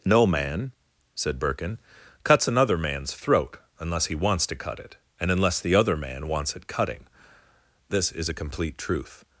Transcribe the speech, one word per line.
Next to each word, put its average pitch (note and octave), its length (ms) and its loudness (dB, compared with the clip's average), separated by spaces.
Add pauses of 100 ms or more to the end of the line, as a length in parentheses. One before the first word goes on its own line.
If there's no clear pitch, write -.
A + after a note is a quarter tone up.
"No A2 200 6
man," E2 480 -2 (420)
said C2+ 240 -4
Birkin, D2 400 -4 (440)
"cuts - 240 4
another A#2+ 300 4
man's C#2+ 360 -4
throat F2+ 440 0 (220)
unless E2 280 -2
he - 80 -4
wants F2+ 320 0
to - 80 -8
cut - 240 -8
it, - 180 -18 (220)
and F2 120 0
unless F#2 280 2
the F2 160 2
other G#2 220 4
man C#2 300 -8
wants D2+ 280 -2
it F2+ 120 -14
cutting. - 400 -4 (800)
This G2 220 0
is E2 180 -4
a D#2+ 40 -4
complete D#2+ 440 -6
truth. - 480 -6 (160)